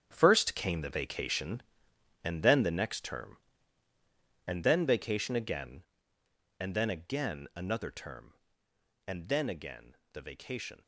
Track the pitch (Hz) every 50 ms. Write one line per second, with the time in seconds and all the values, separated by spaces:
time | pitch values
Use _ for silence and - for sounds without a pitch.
0 | _ _ - - - 175 220 220 - - - - - 98 85 82 73 71 - 78
1 | 69 - - - 67 65 - - 71 78 107 131 - _ _ _ _ _ _ _
2 | _ _ _ _ - 85 85 82 82 117 143 143 110 85 82 87 104 - - -
3 | - - - 62 52 52 50 - _ _ _ _ _ _ _ _ _ _ _ _
4 | _ _ _ _ _ _ _ _ _ - 90 90 82 127 156 180 170 131 123 110
5 | - - 107 104 - - 123 120 113 - 87 71 67 62 65 87 - _ _ _
6 | _ _ _ _ _ _ _ _ _ _ _ _ 92 95 90 107 113 110 95 80
7 | 87 - 131 143 147 110 80 71 71 - _ - 92 92 110 110 - 71 - -
8 | - 73 65 58 55 55 - _ _ _ _ _ _ _ _ _ _ _ _ _
9 | _ - 95 90 82 101 139 151 151 117 92 76 80 71 62 57 57 60 - _
10 | _ _ - 78 65 73 67 - - - 127 120 - - - - _